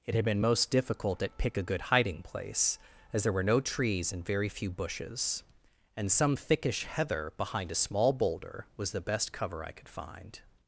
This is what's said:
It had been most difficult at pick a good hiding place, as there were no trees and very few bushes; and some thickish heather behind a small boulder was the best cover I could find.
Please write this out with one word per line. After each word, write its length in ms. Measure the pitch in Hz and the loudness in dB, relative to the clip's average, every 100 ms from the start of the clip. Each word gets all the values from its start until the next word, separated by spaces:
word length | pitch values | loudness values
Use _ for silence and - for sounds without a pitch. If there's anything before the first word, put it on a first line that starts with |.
It 100 | - | 2
had 100 | 113 | 2
been 180 | 110 101 | 2 4
most 300 | 113 117 - | 4 4 4
difficult 500 | 127 - - 104 90 | 2 2 -2 -2 0
at 160 | 95 - | -4 0
pick 200 | 117 - | 0 0
a 60 | |
good 200 | 87 92 | -2 -2
hiding 400 | - 127 107 76 | 4 4 4 -4
place, 560 | - - 95 - - - - - - | -8 -8 -4 0 0 -2 -12 -20 -2
as 100 | 110 | 0
there 100 | 110 | 2
were 100 | 95 | 2
no 160 | 92 123 | 4 4
trees 540 | - - 120 95 87 | 2 0 2 2 0
and 120 | 90 | -4
very 240 | 90 101 104 | -2 0 0
few 220 | - 101 | -2 -4
bushes; 720 | 90 92 - - 117 - - - - _ _ _ - | -2 -6 -4 -6 -4 -4 -4 -8 -20 _ _ _ -4
and 140 | 98 | 0
some 260 | - 147 135 | 4 4 2
thickish 480 | - 156 135 - | 2 2 2 -2
heather 480 | - - 151 78 78 - | -4 -2 -2 -2 -4 -4
behind 340 | 101 107 87 | -4 -4 -4
a 40 | |
small 380 | 82 - 98 123 | -4 -2 4 2
boulder 540 | 131 101 80 - - - - | 4 0 0 -8 -12 -12 -8
was 140 | 101 | -4
the 100 | 98 | -4
best 320 | 87 107 - | -2 -2 -4
cover 300 | - 95 85 | -4 -4 -4
I 80 | 80 | -10
could 180 | - - | -12 -12
find. 500 | - 80 90 90 - - _ | -12 -10 -12 -16 -18 -20 _